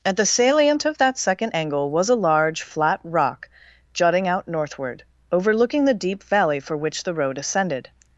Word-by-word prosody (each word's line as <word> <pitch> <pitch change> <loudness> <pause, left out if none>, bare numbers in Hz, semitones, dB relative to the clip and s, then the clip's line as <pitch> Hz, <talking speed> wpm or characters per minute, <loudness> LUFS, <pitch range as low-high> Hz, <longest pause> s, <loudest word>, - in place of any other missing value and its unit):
At 195 0 -1
the 215 - +3
salient 290 +7 +4
of 305 0 -1
that 260 -2 +2
second 195 +4 -1
angle 145 -4 -2
was 175 +7 0
a 250 - +5
large 160 -5 +1
flat 155 +4 -1
rock, 165 0 -2 0.4
jutting 180 +1 +2
out 180 +2 -2
northward, 145 -6 -6 0.3
overlooking 225 +10 +2
the 270 - +5
deep 195 -1 -5
valley 155 -9 +1
for 155 +3 -6
which 155 +1 -4
the 185 - -4
road 140 -4 -3
ascended. 140 -2 -3
180 Hz, 175 wpm, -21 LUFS, 155-220 Hz, 0.4 s, a